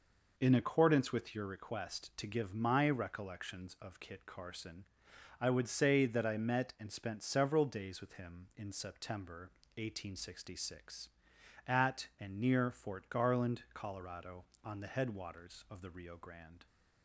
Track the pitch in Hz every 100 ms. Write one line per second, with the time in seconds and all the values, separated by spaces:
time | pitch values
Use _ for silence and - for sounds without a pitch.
0 | _ _ _ _ 131 123 - - 160 147
1 | - 120 - 110 98 95 - 110 87 -
2 | - - 107 117 101 107 117 131 147 131
3 | 95 - 98 87 - 92 90 - 98 90
4 | - 98 - - 90 - 90 85 95 _
5 | _ - - - 123 127 120 - 143 139
6 | 131 117 110 107 113 123 127 - 104 -
7 | 117 107 - 135 139 156 143 107 95 92
8 | 98 - 90 87 92 - 101 - 101 -
9 | - 107 90 85 92 _ _ - 110 -
10 | 104 95 - 90 - 87 - 78 - -
11 | - _ _ _ - - - 127 131 -
12 | - _ 101 98 127 127 123 - 104 95
13 | _ 123 120 123 120 120 - - 107 95
14 | 90 87 87 90 - _ 110 104 101 -
15 | 127 101 85 82 87 - - 98 92 87
16 | 87 85 90 85 82 87 - _ _ _